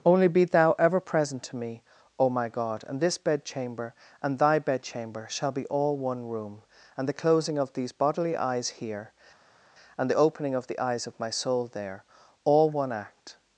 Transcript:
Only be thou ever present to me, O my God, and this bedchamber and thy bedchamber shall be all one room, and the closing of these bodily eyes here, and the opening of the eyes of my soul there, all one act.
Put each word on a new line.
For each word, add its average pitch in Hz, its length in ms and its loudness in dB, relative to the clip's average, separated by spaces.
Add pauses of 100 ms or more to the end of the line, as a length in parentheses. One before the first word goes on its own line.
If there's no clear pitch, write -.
Only 185 240 6
be 180 180 6
thou 165 340 6
ever 170 200 4
present 139 440 -2
to - 120 -14
me, 117 280 -8 (340)
O 131 100 4
my 123 220 0
God, 113 380 -4
and 135 120 -6
this 170 200 0
bedchamber 123 760 -4 (260)
and 139 200 -2
thy 151 180 4
bedchamber 117 720 -4
shall 143 220 -4
be 131 160 -6
all 143 280 0
one 127 320 -6
room, 110 360 -8 (340)
and 135 100 -4
the 139 140 -6
closing 160 380 2
of 135 140 -2
these 123 180 -6
bodily 139 440 0
eyes 123 340 -2
here, 107 440 -10 (840)
and 131 140 -2
the 113 60 2
opening 147 380 2
of 127 120 -4
the - 120 -8
eyes 123 280 -2
of 113 120 -14
my 113 120 -8
soul 123 360 -2
there, 101 380 -12 (400)
all 151 240 6
one 139 240 -4
act. - 460 -12 (200)